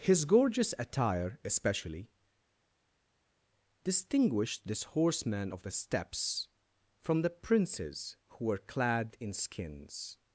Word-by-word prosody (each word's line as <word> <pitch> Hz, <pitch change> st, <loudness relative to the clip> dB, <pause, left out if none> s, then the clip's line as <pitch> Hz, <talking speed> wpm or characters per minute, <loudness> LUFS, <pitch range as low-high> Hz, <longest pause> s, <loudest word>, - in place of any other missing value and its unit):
His 185 Hz, -5 st, +6 dB
gorgeous 235 Hz, -, +5 dB
attire 110 Hz, -8 st, -1 dB
especially, 85 Hz, +7 st, -1 dB, 1.7 s
distinguished 190 Hz, -, +2 dB
this 105 Hz, 0 st, -2 dB
horseman 110 Hz, -, 0 dB
of 95 Hz, 0 st, -10 dB
the 100 Hz, -, -9 dB
steppes -, -, -2 dB, 0.5 s
from 160 Hz, +5 st, +1 dB
the 175 Hz, -, +2 dB
princes 175 Hz, -, -1 dB
who 115 Hz, -, -9 dB
were 105 Hz, -3 st, +1 dB
clad 115 Hz, 0 st, -1 dB
in 110 Hz, -4 st, -6 dB
skins. 80 Hz, -7 st, -7 dB
115 Hz, 105 wpm, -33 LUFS, -, 1.7 s, His